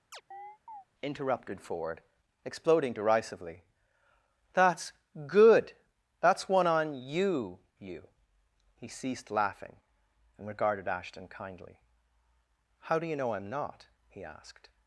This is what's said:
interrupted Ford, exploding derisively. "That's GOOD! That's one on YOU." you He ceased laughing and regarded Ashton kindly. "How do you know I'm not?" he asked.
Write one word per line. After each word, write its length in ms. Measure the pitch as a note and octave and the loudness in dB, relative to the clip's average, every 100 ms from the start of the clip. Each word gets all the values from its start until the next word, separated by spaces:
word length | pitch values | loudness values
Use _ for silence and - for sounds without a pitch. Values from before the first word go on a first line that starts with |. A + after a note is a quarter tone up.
| _ - _ G5 G#5 G#5+ - G#5+ - _ | _ -20 _ -16 -16 -18 -18 -18 -18 _
interrupted 600 | C#3 C#3+ C3+ A#2 - F#2+ | -10 -6 -2 -2 -4 -14
Ford, 400 | - F2 E2 E2 _ _ _ _ | -8 -8 -6 -10 _ _ _ _
exploding 480 | C3 - E3 D#3+ C#3 | -14 -4 2 4 2
derisively. 680 | G#2+ G#2 A2 A2 G2 E2+ E2+ _ _ _ _ _ _ _ _ _ | 0 4 4 2 -12 -12 -14 _ _ _ _ _ _ _ _ _
"That's 400 | - F#3 E3 - _ _ D#3 | 4 4 4 -10 _ _ -14
GOOD! 480 | C#3+ F#3+ A3+ F#3 - - _ _ _ _ | 0 8 10 8 4 -20 _ _ _ _
That's 300 | E3 F#3+ - | 2 2 2
one 180 | F#3+ F3 | 4 4
on 260 | D#3+ D#3 | 2 0
YOU." 680 | C3+ B2+ D#3 G3 D#3+ G2+ F2+ _ _ | -6 -4 0 0 0 -4 -10 _ _
you 300 | G2 E2 - _ _ _ _ _ _ | -14 -14 -16 _ _ _ _ _ _
He 120 | _ A#2 | _ -16
ceased 440 | - C3 A#2+ - | -8 -8 -8 -4
laughing 460 | G#2 G2+ - - - _ _ _ _ _ - | 0 0 -4 -18 -18 _ _ _ _ _ -14
and 100 | G#2 | -12
regarded 400 | G2+ G#2+ G2+ F#2 | 0 0 0 -4
Ashton 400 | F2+ F2+ - F2+ | -6 -8 -16 -18
kindly. 540 | - G2 F2+ - - _ _ _ _ _ _ _ _ _ _ | -14 -14 -14 -20 -20 _ _ _ _ _ _ _ _ _ _
"How 200 | - D#3+ | -2 -2
do 80 | E3 | -2
you 80 | |
know 180 | D3 B2+ | -4 -4
I'm 160 | G2+ G2 | -4 -6
not?" 380 | C3+ A2+ - - _ _ | -8 -8 -12 -20 _ _
he 160 | G2+ | -18
asked. 460 | E2 D#2 - - - _ | -16 -16 -20 -20 -20 _